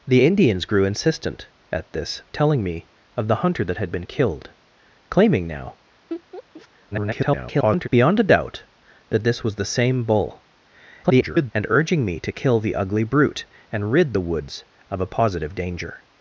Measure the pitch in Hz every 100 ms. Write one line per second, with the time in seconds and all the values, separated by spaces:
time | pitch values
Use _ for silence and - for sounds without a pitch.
0 | - 127 131 101 151 92 - 101 98 104
1 | 160 - - - - _ _ - - -
2 | - - _ - 151 143 92 85 - _
3 | _ - 110 110 180 180 90 90 95 87
4 | 87 - 120 71 - _ _ _ _ _
5 | _ 175 220 120 85 73 62 - _ _
6 | _ 339 _ 370 _ 320 - _ _ 107
7 | 104 - 135 143 123 143 113 92 - 120
8 | 131 214 190 95 67 - - _ _ _
9 | _ 113 113 117 113 104 107 - 123 127
10 | 117 107 69 - _ _ _ _ - -
11 | - 131 - 78 127 - - 127 160 170
12 | 107 85 - - 139 113 101 - 95 107
13 | 113 143 135 - - - _ 110 104 139
14 | 165 101 85 80 69 - _ _ _ 98
15 | 90 - 113 87 76 98 87 85 82 -
16 | _ _